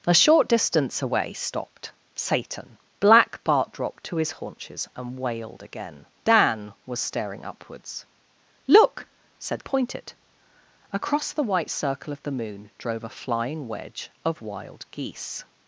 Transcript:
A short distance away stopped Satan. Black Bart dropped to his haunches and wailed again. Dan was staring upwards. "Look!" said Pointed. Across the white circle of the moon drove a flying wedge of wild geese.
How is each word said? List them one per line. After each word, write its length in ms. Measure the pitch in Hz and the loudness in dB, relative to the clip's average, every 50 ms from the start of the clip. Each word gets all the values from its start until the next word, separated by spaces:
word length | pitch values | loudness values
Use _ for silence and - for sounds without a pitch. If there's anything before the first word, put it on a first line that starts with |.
| - | 4
A 60 | 175 175 | 4 4
short 320 | - - 302 311 330 - | 6 8 8 8 6 6
distance 540 | - 233 226 - - - 160 143 - - - | 4 2 2 2 2 2 0 0 0 -4 -4
away 300 | 143 120 120 107 95 - 98 | -2 0 0 0 0 -2 -6
stopped 580 | - - - - - - _ _ - - - _ _ _ _ _ | -8 -8 -6 -6 -6 -6 _ _ -16 -16 -16 _ _ _ _ _
Satan. 640 | - - - 170 127 113 - - - - - 117 _ _ _ _ _ | -8 -2 -2 -2 -2 -2 -6 -12 -12 -12 -14 -20 _ _ _ _ _
Black 420 | - 202 220 226 - - - - _ | 8 8 8 8 8 4 -6 -4 _
Bart 260 | - 147 139 - 214 | 2 2 2 2 0
dropped 320 | - - 131 110 - - - | -4 -6 -6 -6 -6 -8 -10
to 140 | - 180 | -4 -2
his 140 | 165 160 151 | -2 -2 -2
haunches 580 | - - 127 104 - _ - - - 82 - - _ | -4 -8 -10 -10 -10 _ -16 -14 -10 -10 -10 -10 _
and 220 | 131 127 123 127 | -10 -8 -8 -8
wailed 460 | 127 127 123 117 117 110 - - - 98 | -4 -4 -4 -4 -4 -6 -10 -12 -14 -16
again. 420 | - - 117 101 90 76 71 73 _ _ _ _ | -12 -10 -10 -10 -10 -12 -16 -20 _ _ _ _
Dan 480 | 220 226 220 175 135 113 110 104 104 - _ _ | 4 4 6 6 4 0 -2 -6 -12 -14 _ _
was 140 | - 123 - | -8 -6 -6
staring 460 | - - - 120 107 101 98 110 - | -6 -4 -4 -4 -4 -4 -6 -8 -10
upwards. 600 | 98 - _ - - 76 - _ - - - - _ _ _ _ _ _ _ _ _ _ _ _ | -12 -12 _ -14 -14 -14 -14 _ -12 -14 -14 -14 _ _ _ _ _ _ _ _ _ _ _ _
"Look!" 400 | - 285 415 - - _ - - _ _ _ _ _ _ | 6 8 8 8 6 _ -12 -16 _ _ _ _ _ _
said 260 | _ - - - - - | _ -6 -6 -6 -6 -4
Pointed. 480 | - - 269 254 - - - _ - - _ _ _ _ _ _ _ _ _ _ _ _ _ _ _ - | -2 0 0 0 -2 -6 -12 _ -12 -20 _ _ _ _ _ _ _ _ _ _ _ _ _ _ _ -6
Across 400 | 202 - - 285 302 - - - | -6 -2 0 -2 -2 -2 -4 -2
the 80 | - | -2
white 280 | 269 214 190 180 151 - | 0 2 2 0 0 -2
circle 440 | - - - 139 139 - - 156 147 | -4 -2 0 -2 -2 -2 -4 -8 -8
of 80 | - | -6
the 100 | - 147 | -4 -4
moon 380 | 139 123 117 107 101 98 107 107 _ | -2 -2 -4 -4 -6 -10 -14 -16 _
drove 260 | - - 120 113 113 113 | -6 -4 -4 -4 -4 -6
a 60 | 110 | -8
flying 580 | - - - - 120 117 117 131 156 160 139 | -10 -10 -2 -2 0 0 0 -2 -4 -6 -6
wedge 420 | 113 110 - 78 - _ - - - _ _ _ | -6 -6 -6 -8 -10 _ -12 -14 -14 _ _ _
of 160 | 165 160 - | -2 -2 -2
wild 460 | 110 107 101 98 104 104 95 - - _ | -6 -8 -8 -8 -10 -12 -14 -16 -18 _
geese. 540 | - - 139 107 - - - - - - - _ _ _ _ | -10 -8 -8 -8 -8 -10 -12 -12 -12 -12 -14 _ _ _ _